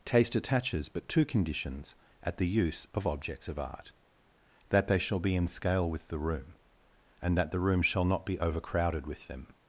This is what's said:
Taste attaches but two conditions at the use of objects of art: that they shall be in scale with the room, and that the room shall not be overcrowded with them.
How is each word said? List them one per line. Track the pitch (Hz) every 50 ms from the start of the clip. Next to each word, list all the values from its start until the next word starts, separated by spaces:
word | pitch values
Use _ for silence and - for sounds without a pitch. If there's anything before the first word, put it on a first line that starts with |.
| _
Taste | - - 120 117 - -
attaches | 113 - - 135 123 - - - 80 71 -
but | _ 87 -
two | - - 160 151
conditions | - - 110 85 78 76 - - 69 67 69 73 - - - _ _ _ _ -
at | 85 85
the | - 95
use | 87 98 110 92 80 - - - - -
of | 104 98
objects | 92 73 71 - - 80 - -
of | - 76 73
art: | 69 65 67 - - - - _ _ _ _ _ _ _ _ _ _ _ _ _ _ -
that | - 101 98
they | - 101
shall | 90 - - 107 92
be | 85 98 92
in | 90 90
scale | 85 - - - 92 92 95 90 85
with | 80 78 -
the | - 82 76
room, | 76 80 82 71 67 73 - _ _ _ _ _ _ _ _ _ _ _ _ _
and | - 90 87
that | 90 85 78
the | - 90
room | 90 95 95 90
shall | 87 - - 95 90
not | 92 95 - -
be | - 95 85
overcrowded | 85 85 80 82 - - - 87 85 85 82 78 69
with | 73 71 - -
them. | - 67 65 67 - - _ _